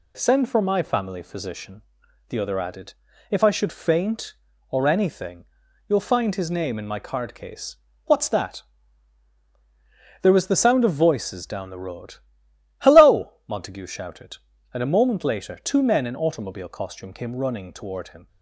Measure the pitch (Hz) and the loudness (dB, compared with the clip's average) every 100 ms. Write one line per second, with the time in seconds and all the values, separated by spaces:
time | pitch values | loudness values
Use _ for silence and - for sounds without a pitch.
0 | _ - - 269 254 226 190 190 - 110 | _ -4 2 2 2 0 0 -2 0 -2
1 | 95 92 85 98 92 87 - 98 _ _ | -4 -10 -10 -10 -8 -10 -14 -18 _ _
2 | _ _ _ 113 101 95 90 95 92 - | _ _ _ -6 -2 -2 -4 -8 -18 -20
3 | _ _ _ 202 214 - 196 - - 165 | _ _ _ 2 2 2 -6 -4 0 0
4 | 202 220 - _ _ _ _ 131 139 180 | 0 -6 -10 _ _ _ _ -2 0 0
5 | 185 - 90 87 - _ _ _ _ 202 | -2 -4 -12 -12 -20 _ _ _ _ -2
6 | - 247 233 190 165 175 156 107 104 104 | 2 0 0 -2 -4 -2 -2 -4 -6 -8
7 | - 131 117 - 92 98 - - _ _ | -6 -6 -6 -10 -16 -12 -14 -16 _ _
8 | - 294 - 214 - - _ _ _ _ | 0 0 2 -2 -4 -10 _ _ _ _
9 | _ _ _ _ _ _ _ _ _ _ | _ _ _ _ _ _ _ _ _ _
10 | - - 190 190 - 185 233 254 226 143 | -20 0 4 4 2 2 4 4 2 4
11 | 165 135 - 92 - 101 95 92 92 87 | 4 4 -4 -10 -8 -8 -8 -10 -10 -10
12 | - - _ _ _ _ _ _ 269 311 | -16 -20 _ _ _ _ _ _ 8 10
13 | 302 139 - _ - 104 - 98 92 - | 10 6 -2 _ -10 -10 -8 -12 -10 -10
14 | 90 - 95 - _ _ _ 123 127 180 | -12 -14 -18 -20 _ _ _ -6 0 2
15 | 254 208 143 107 - 87 - 277 262 175 | 2 0 -2 -4 -6 -12 -2 0 2 2
16 | 123 123 160 - 98 95 87 - 95 - | 0 -2 -4 -2 -8 -8 -12 -8 -8 -8
17 | 95 92 120 123 131 113 92 - 104 92 | -14 -10 -8 -4 -4 -4 -10 -12 -8 -8
18 | - 95 87 _ | -10 -18 -20 _